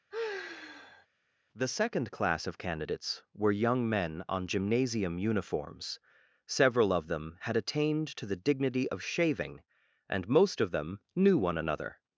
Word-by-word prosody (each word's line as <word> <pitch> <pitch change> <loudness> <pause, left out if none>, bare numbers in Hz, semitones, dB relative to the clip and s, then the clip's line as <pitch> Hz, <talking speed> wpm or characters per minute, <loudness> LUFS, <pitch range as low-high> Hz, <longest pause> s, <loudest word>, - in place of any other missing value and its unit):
The 130 - -1
second 130 - -1
class - - 0
of - - -6
candidates - - -4
were 105 0 +2
young 115 +3 +2
men 90 -5 -1
on 95 -1 -2
gymnasium 100 -1 0
uniforms. 100 -2 -3 0.5
Several 125 -8 +5
of 85 -3 0
them 80 +2 -6
had 115 -1 -2
attained 150 +7 +1
to 120 - -7
the 100 -1 -3
dignity 130 +4 +1
of - - -5
shaving, 165 -5 0 0.4
and 95 +1 -3
most 185 +9 +5
of 90 - +1
them 90 +7 -4
knew 190 -1 +6
one 85 -2 0
another. 80 -2 -3
110 Hz, 140 wpm, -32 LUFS, 90-130 Hz, 0.5 s, knew